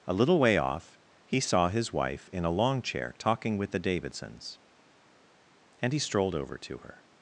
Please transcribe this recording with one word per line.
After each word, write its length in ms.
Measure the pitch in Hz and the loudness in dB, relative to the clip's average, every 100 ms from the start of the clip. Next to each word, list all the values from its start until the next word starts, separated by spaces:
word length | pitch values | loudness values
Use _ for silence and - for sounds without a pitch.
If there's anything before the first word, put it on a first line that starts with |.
| - | -2
A 60 | |
little 260 | 92 131 180 | 2 4 6
way 180 | 123 95 | 6 4
off 400 | 65 76 - - _ _ | 2 -4 -8 -20 _ _
he 160 | _ 131 | _ -2
saw 280 | - 92 87 | 2 4 4
his 240 | 107 113 | 2 -2
wife 360 | 80 65 69 - | -2 -2 -4 -8
in 140 | 92 | -2
a 60 | 85 | 0
long 300 | 87 123 135 | 2 2 0
chair 340 | - 69 60 - | -4 -6 -8 -4
talking 380 | 110 113 117 104 | -2 -2 -2 -2
with 160 | 101 | -2
the 80 | 95 | -2
Davidsons, 800 | 92 90 69 - 55 57 - - _ _ _ _ _ _ _ _ _ _ _ _ | 0 -2 -4 -10 -14 -14 -18 -18 _ _ _ _ _ _ _ _ _ _ _ _
and 100 | 123 | 0
he 80 | 147 | 0
strolled 360 | - 107 95 80 | 0 0 2 0
over 200 | 64 65 | -4 -10
to 220 | - 65 | -10 -12
her. 260 | - - _ _ | -12 -20 _ _